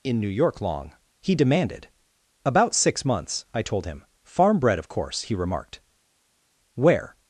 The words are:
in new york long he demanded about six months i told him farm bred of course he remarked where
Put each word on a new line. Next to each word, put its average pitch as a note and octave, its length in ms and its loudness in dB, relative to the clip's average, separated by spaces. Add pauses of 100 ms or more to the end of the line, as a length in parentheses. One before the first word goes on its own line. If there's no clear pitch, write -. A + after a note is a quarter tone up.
in A#2+ 160 -2
new G#2 100 -2
york B2+ 320 -2
long D2 340 -6 (260)
he F#3+ 140 0
demanded C#3+ 520 0 (560)
about F3 300 2
six - 320 0
months G2+ 480 -4
i A#2 80 -2
told G#2 240 -4
him D2 220 -12 (180)
farm G3+ 340 2
bred A#2 200 4
of D#2+ 100 -8
course - 360 -6
he A#2 100 -4
remarked F2+ 460 -6 (960)
where C3 400 2 (160)